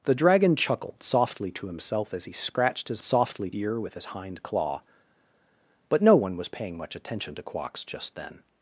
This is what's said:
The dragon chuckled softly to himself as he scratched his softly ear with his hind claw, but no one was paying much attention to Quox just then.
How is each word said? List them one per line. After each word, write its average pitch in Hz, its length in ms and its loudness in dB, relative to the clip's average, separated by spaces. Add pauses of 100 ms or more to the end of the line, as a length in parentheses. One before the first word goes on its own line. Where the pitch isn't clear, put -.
The 131 120 4
dragon 180 400 6
chuckled - 480 -4
softly 120 480 0
to - 160 -10
himself 98 460 -4
as 90 120 -6
he 92 60 -12
scratched - 560 -2
his 113 160 -6
softly 117 500 0
ear 104 260 -2
with 107 160 -8
his 90 100 -8
hind 95 380 -10
claw, 78 400 -2 (1040)
but 156 120 6
no 214 140 10
one 95 220 2
was 87 120 -6
paying 90 280 -8
much 82 180 -10
attention 95 400 -8
to - 80 -10
Quox - 420 -8
just - 300 -8
then. - 280 -12 (180)